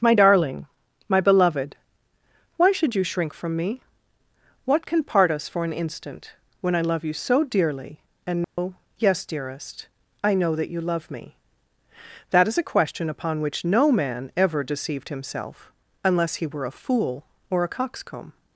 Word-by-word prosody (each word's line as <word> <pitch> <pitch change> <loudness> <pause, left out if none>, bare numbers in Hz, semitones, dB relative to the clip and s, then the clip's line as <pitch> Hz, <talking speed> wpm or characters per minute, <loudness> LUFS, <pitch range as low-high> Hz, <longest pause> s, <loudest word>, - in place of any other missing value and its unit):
My 230 0 +7
darling, 195 -10 +6 0.4
my 190 -1 +4
beloved, 175 -8 +4 0.8
why 360 +3 +7
should 320 - 0
you 190 - +2
shrink 170 -3 -2
from 165 -1 -5
me? 200 +10 -3 0.8
What 290 +5 +1
can 330 -1 +1
part 195 -8 +4
us 150 -2 -3
for 170 -1 -3
an 165 - -3
instant, 160 -1 -8 0.3
when 180 -2 0
I 170 -1 +2
love 165 -1 -1
you 155 -1 -3
so 250 - +2
dearly, 155 - -2 0.3
and 175 -1 -2
know 180 +1 -5 0.2
yes, 195 -5 +2
dearest, 135 -3 -8 0.3
I 205 -1 +3
know 170 -4 +1
that 160 +1 -3
you 170 -1 -4
love 165 -2 -4
me? 120 -5 -11 1.0
That 180 +2 +7
is 220 - -2
a 345 - +3
question 160 - 0
upon 155 0 -4
which 150 +2 -3
no 235 - +4
man 130 - -1
ever 165 -6 +2
deceived 145 0 -5
himself, 135 -2 -9 0.3
unless 175 -3 +2
he 165 - -3
were 145 -2 -6
a 125 - -4
fool 155 - -2 0.2
or 175 -1 +2
a - - -4
coxcomb. 255 +7 -7
170 Hz, 170 wpm, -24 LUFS, 155-195 Hz, 1.0 s, My